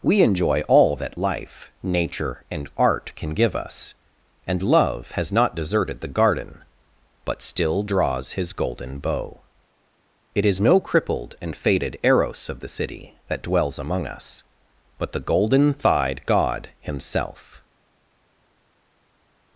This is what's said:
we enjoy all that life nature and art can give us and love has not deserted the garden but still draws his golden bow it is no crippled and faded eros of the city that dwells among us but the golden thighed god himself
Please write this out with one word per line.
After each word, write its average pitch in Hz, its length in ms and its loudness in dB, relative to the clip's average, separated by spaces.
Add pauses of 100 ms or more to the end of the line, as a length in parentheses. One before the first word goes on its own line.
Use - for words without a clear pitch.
we 202 180 4
enjoy 87 460 4
all 120 280 6
that 65 220 -8
life 82 540 -6 (120)
nature 85 680 -2
and 76 260 -6
art 113 400 0
can 80 200 -6
give 110 200 2
us - 380 -4 (540)
and 90 160 0
love 95 480 2
has 85 200 -2
not 113 240 0
deserted 80 460 -2
the 71 140 -8
garden 80 480 0 (600)
but - 200 -4
still 85 400 0
draws 80 480 0
his 87 200 -2
golden 65 460 -4
bow 69 460 -4 (920)
it 101 120 0
is 98 140 2
no 135 200 6
crippled 65 600 0
and 82 160 -8
faded 76 460 0
eros 113 480 2
of 65 120 -8
the 71 80 -6
city 57 580 -6
that - 160 -4
dwells 85 360 0
among 78 280 -2
us - 380 -2 (540)
but 87 140 -4
the 78 80 -4
golden 113 540 4
thighed 69 500 0
god 71 460 0 (100)
himself - 800 -4 (2000)